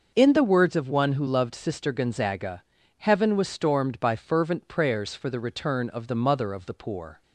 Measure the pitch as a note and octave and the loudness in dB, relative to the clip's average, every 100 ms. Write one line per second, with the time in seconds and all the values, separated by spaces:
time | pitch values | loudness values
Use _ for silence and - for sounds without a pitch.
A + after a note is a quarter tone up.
0 | _ - C4+ C#4+ A#3+ F#3 F3+ F3 C3 C#3+ | _ 4 6 6 4 4 4 2 0 0
1 | C#3+ C#3 C#3 C3 A#2+ - - - D#3 A#2+ | 2 0 0 0 0 -4 -8 -4 -6 -2
2 | B2 A2+ G#2 G2 G2 F2 _ _ _ _ | -4 -2 -4 -4 -8 -10 _ _ _ _
3 | - G3+ A3 G3+ F#3+ - D#3+ C#3+ C3+ A#2 | 2 4 4 2 -2 -2 0 2 0 0
4 | A#2+ A2 - D#3+ E3 F3 _ - D3 G#2+ | -2 -2 -2 -2 0 -4 _ -2 0 0
5 | G2+ - C#3 A#2+ A#2 - D#3 C3 A#2+ A#2+ | -4 -8 -6 -6 -6 -6 -4 -2 -4 -6
6 | A#2 A#2 B2+ C#3+ G#2 G2 F#2 - - F#2+ | -4 -2 0 0 -2 -6 -10 -12 -10 -10
7 | D#2+ - _ | -10 -18 _